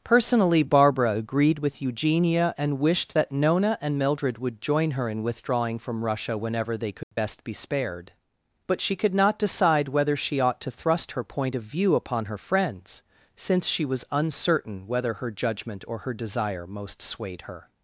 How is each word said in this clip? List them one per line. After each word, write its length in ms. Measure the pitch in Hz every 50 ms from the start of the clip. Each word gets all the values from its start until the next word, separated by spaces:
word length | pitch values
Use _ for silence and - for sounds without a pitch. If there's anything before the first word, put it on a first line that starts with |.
| _
Personally 600 | - 233 240 226 - 247 233 196 175 170 160 147
Barbara 500 | 135 151 143 143 143 135 131 123 113 104
agreed 460 | 110 113 - 131 139 147 151 160 147
with 220 | 143 143 - -
Eugenia 720 | 139 127 120 113 156 156 156 165 175 170 165 170 170 170 -
and 240 | - 147 147 143 131
wished 360 | 143 160 175 - - - -
that 180 | 156 - -
Nona 460 | 139 139 147 156 170 180 202 214 220 -
and 160 | - 147 147
Mildred 400 | 139 139 139 147 143 - 131 117
would 240 | 110 127 127 117 107
join 300 | - - 147 156 160 160
her 180 | 135 131 127 113
in 140 | 107 110 110
withdrawing 560 | 117 113 - _ - 127 120 120 113 113 113
from 260 | - - 117 113 113
Russia 320 | 113 107 107 - - 113
whenever 400 | 104 110 113 113 113 110 117 117
they 140 | 107 113 107
could 260 | 98 - - _ _
best 300 | 117 107 104 - _ _
be 80 | 113
spared. 580 | 104 - - _ 143 139 127 101 87 87 87 - _ _ _ _ _ _ _ _ _ _ _
But 140 | - 185 -
she 160 | - - 202
could 180 | - - 202 180
not 240 | 196 196 208 214 -
decide 500 | 214 196 - - 196 165 156 151 147 143
whether 280 | 131 147 143 143 147
she 240 | 139 - - 147 135
ought 200 | 127 127 - _
to 100 | - 135
thrust 420 | - - - 165 160 - - -
her 100 | - 135
point 320 | 113 - - 143 135 131 120
of 80 | 123
view 320 | 110 107 127 170 202 196 156
upon 320 | 120 _ - 127 113 107
her 120 | 98 110 101
friends 640 | - - 190 190 196 147 101 90 92 - - - _ _ _ _ _ _ _
since 300 | - - - 185 185 175
she 180 | - - - 156
was 200 | 131 131 123 - _
uncertain 760 | 143 143 156 160 - - - 185 165 - - 110 101 95 95
whether 280 | 101 120 123 123 120 110
her 160 | - 127 120
judgment 520 | 107 - - 117 110 - - 117 107 95 -
or 120 | - 117 107
her 140 | - 131
desire 540 | 120 104 117 107 101 123 110 104 98 87 87
most 360 | 90 101 101 101 101 - -
swayed 400 | - - - - 113 95 90 85
her. 260 | - - 92 82 - _ _ _